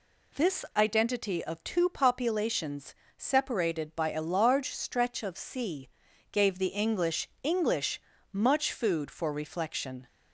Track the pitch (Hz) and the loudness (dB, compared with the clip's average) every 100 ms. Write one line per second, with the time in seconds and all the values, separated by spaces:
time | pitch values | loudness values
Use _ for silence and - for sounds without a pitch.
0 | _ _ _ - 349 - - - 214 220 | _ _ _ 2 2 2 -4 0 2 2
1 | 226 247 214 175 - 165 - - 349 - | 0 -2 -2 -4 -4 -6 -2 2 2 4
2 | 262 240 240 214 220 - 147 143 - - | 2 4 0 0 -2 -2 -4 -6 -10 -20
3 | _ _ - 262 269 214 170 160 156 - | _ _ 2 2 2 0 0 0 -4 -2
4 | 160 160 160 185 233 277 262 - - 247 | 0 0 0 2 4 2 -2 -8 -4 0
5 | 240 - 202 170 - - 226 147 135 _ | -2 -2 -8 -8 -10 -4 -4 -6 -10 _
6 | _ _ _ 208 202 180 185 202 214 208 | _ _ _ 2 2 2 -2 2 0 2
7 | 170 - - _ 277 359 285 160 - - | 0 0 -8 _ 0 2 2 2 -2 -6
8 | _ _ _ 196 233 294 - - 220 165 | _ _ _ 0 2 2 0 -2 0 0
9 | 143 - 160 147 151 180 160 - 135 127 | -2 -4 -4 -4 -6 -6 -6 -6 -6 -8
10 | 127 _ _ | -12 _ _